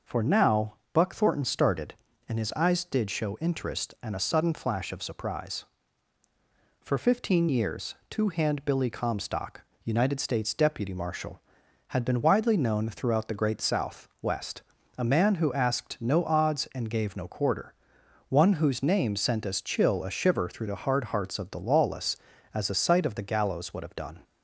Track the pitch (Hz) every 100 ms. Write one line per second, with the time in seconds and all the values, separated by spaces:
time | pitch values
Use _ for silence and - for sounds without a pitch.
0 | _ 120 113 208 156 107 107 _ _ 156
1 | 180 - 202 135 131 - 135 85 76 -
2 | _ _ - 113 110 - 175 180 - 131
3 | 104 - 107 98 165 165 80 69 - -
4 | 110 98 - 160 170 156 127 101 - 92
5 | - - 110 82 - - - _ _ _
6 | _ _ _ _ _ _ _ _ - 139
7 | 247 247 - 175 165 127 95 98 - -
8 | _ - 214 - 156 147 147 135 127 -
9 | 120 107 - 82 - - _ _ - 110
10 | 131 143 - 117 107 - 151 151 95 90
11 | 87 - 92 90 _ _ _ _ _ 131
12 | 120 123 151 208 226 208 120 107 107 -
13 | 123 110 - 104 107 110 - 104 - -
14 | - _ 110 76 - - _ _ _ -
15 | 120 143 202 175 156 135 123 - _ -
16 | 117 151 180 156 156 151 - 127 113 113
17 | 107 98 85 - 139 80 - _ _ _
18 | _ _ _ 135 180 160 151 123 143 202
19 | 120 101 - 110 104 92 - - 160 95
20 | 90 - 185 127 87 - 104 98 - 135
21 | 123 104 92 - 92 90 98 151 117 78
22 | - - - - _ 110 101 98 - 180
23 | 156 107 101 110 104 85 - 90 87 -
24 | 76 87 - _